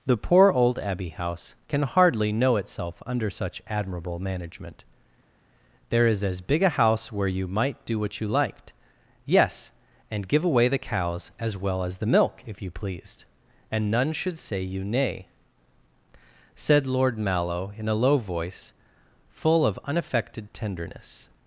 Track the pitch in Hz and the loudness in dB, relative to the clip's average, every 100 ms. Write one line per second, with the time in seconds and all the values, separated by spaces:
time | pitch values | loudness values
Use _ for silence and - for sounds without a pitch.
0 | - 123 - 180 196 135 123 127 98 92 | 2 0 4 6 8 6 2 2 -4 -4
1 | 90 - 87 85 - - - 143 147 - | -4 -4 -4 -4 -10 -18 -4 -2 0 4
2 | 180 117 107 107 131 110 98 - 87 - | 4 4 0 2 2 2 -2 -6 -6 -8
3 | - 123 107 - 92 - - 107 95 90 | -6 -2 -2 -2 -6 -6 -6 -4 -4 -6
4 | 87 85 95 92 85 - 85 80 - _ | -6 -4 -4 -4 -6 -10 -14 -14 -20 _
5 | _ _ _ _ _ _ _ _ _ 120 | _ _ _ _ _ _ _ _ _ 2
6 | 117 101 98 90 92 156 185 143 113 113 | 4 4 0 -2 -2 2 2 4 2 2
7 | - 104 98 95 92 101 131 - - 110 | -2 -2 0 0 -2 0 -2 -4 -4 -2
8 | 104 - 104 127 131 - - _ _ _ | -2 -4 -2 0 -2 -6 -20 _ _ _
9 | _ _ - 175 110 - - _ _ _ | _ _ 2 4 4 0 -10 _ _ _
10 | _ 107 95 147 175 127 123 135 - 104 | _ -6 0 0 4 4 4 2 -2 -2
11 | 87 87 - - 113 98 95 92 90 90 | 0 -2 -8 -6 -4 -2 -2 0 -2 -2
12 | 110 180 170 - 117 98 92 - 98 87 | 2 4 2 -2 -16 -10 -10 -6 -6 -6
13 | - - - _ _ _ _ 110 104 110 | -10 -14 -16 _ _ _ _ -2 2 2
14 | 139 156 185 160 - 98 95 95 98 120 | 0 -2 -4 -4 -4 -4 -2 -4 -2 0
15 | 123 87 - _ _ _ _ _ _ _ | 0 -4 -14 _ _ _ _ _ _ _
16 | _ - _ _ _ - - 147 135 127 | _ -20 _ _ _ -6 2 4 4 0
17 | 131 113 104 92 87 87 98 101 110 107 | 0 0 0 0 0 -2 -6 -6 -2 2
18 | 127 143 101 85 85 - - _ _ _ | 4 2 0 -4 -4 -6 -12 _ _ _
19 | _ _ _ - 160 165 127 95 - 160 | _ _ _ -2 2 4 2 0 -4 -4
20 | - 120 - - 104 - 104 90 85 - | 0 -4 -2 -12 -12 -6 -4 -4 -6 -8
21 | - - - _ | -12 -14 -16 _